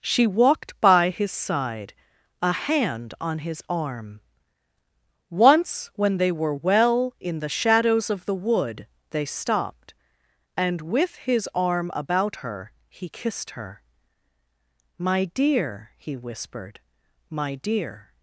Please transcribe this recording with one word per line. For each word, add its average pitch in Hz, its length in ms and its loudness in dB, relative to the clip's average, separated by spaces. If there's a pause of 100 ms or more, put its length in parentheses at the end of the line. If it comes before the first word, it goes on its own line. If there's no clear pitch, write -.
She - 240 2
walked 233 560 2
by 180 300 8
his 202 200 -2
side, 120 600 -4 (480)
a 180 100 2
hand 165 720 -2
on 160 180 -2
his 160 300 -6
arm. 120 520 -6 (1080)
Once 262 680 4
when 202 220 2
they 180 140 2
were 160 240 -2
well 233 680 2
in 165 220 -4
the 151 80 -6
shadows 226 600 2
of 196 160 -4
the 202 100 -2
wood 175 520 -2 (240)
they 151 140 -2
stopped, - 680 -4 (600)
and 180 240 0
with 220 360 -2
his 240 360 -2
arm 175 420 0
about 185 420 -2
her 101 380 -8 (180)
he - 180 -12
kissed - 460 -8
her. 104 320 -12 (1120)
"My 185 280 0
dear!" 175 720 -2
he 143 200 -8
whispered, 113 640 -10 (500)
"my 147 240 -4
dear." 135 560 -4 (140)